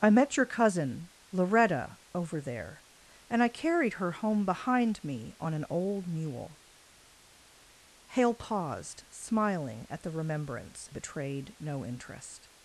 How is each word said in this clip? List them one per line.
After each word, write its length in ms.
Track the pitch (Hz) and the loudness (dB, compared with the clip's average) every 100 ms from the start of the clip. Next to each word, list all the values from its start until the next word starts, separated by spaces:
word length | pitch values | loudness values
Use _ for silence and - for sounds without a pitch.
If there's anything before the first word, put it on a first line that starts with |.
"I 80 | 214 | 10
met 260 | 220 277 | 8 8
your 100 | - | 2
cousin, 640 | 247 - 220 175 139 139 170 - - | 0 4 4 4 0 -4 -10 -18 -4
Loretta, 640 | 185 185 226 226 143 - - - | 0 4 6 6 2 -4 -12 -8
over 260 | 180 165 160 | -6 -4 -6
there 420 | 143 120 85 - - - - - - | -6 -8 -8 -14 -20 -20 -20 -20 -2
and 100 | 233 | 2
I 60 | 240 | 2
carried 460 | - 320 339 254 | 2 0 2 2
her 180 | - 180 | 0 -4
home 340 | 165 214 214 | -2 0 2
behind 560 | 190 175 - 254 233 208 | 0 0 0 2 2 0
me 300 | 151 127 110 - | -6 -6 -8 -8
on 140 | 160 | -4
an 120 | 156 - | -4 -2
old 360 | 165 190 202 | -2 0 -4
mule" 540 | 180 160 160 120 107 151 - - - - - - - - - - - - - - - | -4 -4 -4 -6 -10 -16 -20 -20 -20 -20 -20 -20 -20 -20 -20 -20 -20 -20 -20 -20 -4
Hale 260 | 254 240 | 2 2
paused, 720 | 233 - 208 160 98 - - - | 2 -4 -4 -2 -6 -10 -16 -18
smiling 760 | - - 220 214 180 135 110 - | -16 -2 0 2 0 -4 -10 -10
at 120 | - | -10
the 80 | 180 | -6
remembrance 760 | 160 160 151 143 117 101 - - | -6 -4 -4 -6 -8 -10 -16 -14
betrayed 680 | - - 160 139 139 139 - | -12 -10 -8 -6 -8 -10 -10
no 240 | 151 139 | -8 -6
interest. 640 | 123 123 - - - - - - | -6 -10 -12 -16 -16 -18 -20 -20